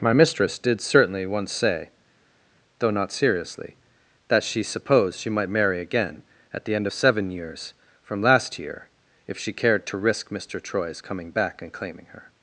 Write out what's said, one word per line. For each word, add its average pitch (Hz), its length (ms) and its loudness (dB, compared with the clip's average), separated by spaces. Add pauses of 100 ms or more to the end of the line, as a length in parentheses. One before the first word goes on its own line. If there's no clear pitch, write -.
"My 113 100 4
mistress 131 480 4
did 120 200 0
certainly 95 480 4
once 98 240 -4
say, 85 380 0 (880)
though 117 120 2
not 101 200 -2
seriously, - 680 -2 (520)
that 113 140 4
she - 200 -4
supposed 104 560 2
she 117 120 -4
might 104 180 0
marry 98 320 0
again 98 400 -4 (320)
at - 140 -8
the 107 80 0
end 104 120 0
of 101 80 -2
seven 107 380 2
years 85 420 -10 (300)
from 101 180 -6
last 123 380 4
year, - 300 -10 (400)
if 95 100 -8
she - 140 -8
cared 110 340 0
to 101 100 -6
risk 104 320 -2
Mister 98 300 -8
Troy's 85 420 -6
coming 90 300 -10
back 92 320 -2
and 82 100 -14
claiming 87 360 -12
her." - 240 -20 (120)